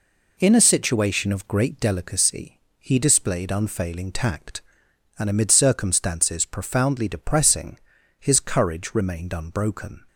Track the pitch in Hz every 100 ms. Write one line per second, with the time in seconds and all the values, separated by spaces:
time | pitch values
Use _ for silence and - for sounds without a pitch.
0 | _ _ _ _ 185 233 - 165 - 113
1 | 104 - 101 98 - 101 123 - 110 92
2 | - 95 - - - _ _ _ - 131
3 | 147 - - 87 92 98 107 - 87 85
4 | 92 - 117 78 - - _ _ _ _
5 | _ - 107 104 107 - 139 127 98 -
6 | 92 85 - 85 - - - 127 131 127
7 | 107 - - 151 - - - - _ _
8 | _ _ - 139 - 143 95 82 - 113
9 | 92 85 87 85 80 101 107 - - -
10 | _